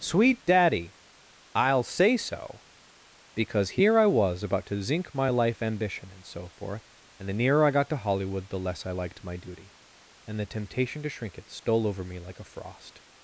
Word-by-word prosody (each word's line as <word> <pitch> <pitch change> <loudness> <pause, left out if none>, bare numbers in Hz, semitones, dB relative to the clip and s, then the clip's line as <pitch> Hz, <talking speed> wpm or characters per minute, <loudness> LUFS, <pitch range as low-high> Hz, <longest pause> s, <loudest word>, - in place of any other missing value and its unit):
Sweet 230 - +3
daddy! 175 - +4 0.6
I'll 130 -1 +3
say 200 - +4
so! - - -8 0.7
Because 105 -3 -1
here 220 +3 +7
I 220 - +7
was 95 - +2
about 100 -1 -2
to 100 0 -5
zinc 150 - -3
my 135 -1 0
life 120 -2 +1
ambition 110 -3 -4
and 95 0 -21
so 90 -2 -12
forth, 100 +4 -11 0.3
and 95 - -11
the 95 - -4
nearer 135 +7 +4
I - - +6
got 140 0 +1
to 155 - -2
Hollywood 95 -3 -3
the 95 - -6
less 90 -2 -6
I 90 - -5
liked 90 0 -8
my 90 -1 -8
duty, 90 0 -16 0.5
and 110 0 -7
the 105 - -3
temptation 120 +8 -5
to 150 - -4
shrink 115 -8 -10
it - - -17
stole 115 -1 0
over 100 -2 -3
me 90 0 -10
like 90 +1 -15
a - - -14
frost. - - -16
105 Hz, 195 wpm, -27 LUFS, 95-140 Hz, 0.7 s, here